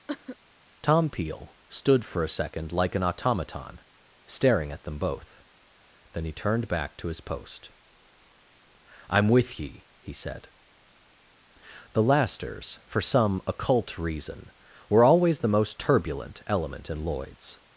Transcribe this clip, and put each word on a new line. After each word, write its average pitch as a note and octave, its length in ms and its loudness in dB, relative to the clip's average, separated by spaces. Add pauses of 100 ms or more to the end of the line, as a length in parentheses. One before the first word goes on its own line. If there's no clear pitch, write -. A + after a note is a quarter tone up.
(800)
Tom D#3+ 280 4
Peel - 460 -8 (120)
stood C3 360 2
for E2+ 200 -2
a - 40 -2
second D#2+ 440 -4
like F2+ 220 2
an F#2 100 2
automaton, - 760 -2 (460)
staring F2 460 2
at C#2+ 120 -12
them D2+ 140 -8
both. D2+ 440 -6 (680)
Then E2 120 -6
he D#2+ 80 -6
turned A2 360 -2
back D#2 300 -4
to F2 100 -8
his D#2+ 120 -6
post. - 500 -10 (1400)
"I'm G#2 180 4
with A#2+ 300 4
ye," - 280 -10 (140)
he - 120 -12
said. - 360 -8 (1400)
The A2 100 2
lasters, B2 840 0
for - 160 -2
some G#2 440 2
occult - 520 0
reason, E2 540 -6 (360)
were A2 160 8
always E3+ 360 6
the G#2+ 140 2
most G#2+ 240 2
turbulent D#2+ 680 0
element D#2 440 -4
in D2+ 140 -6
Lloyd's. - 560 -6 (160)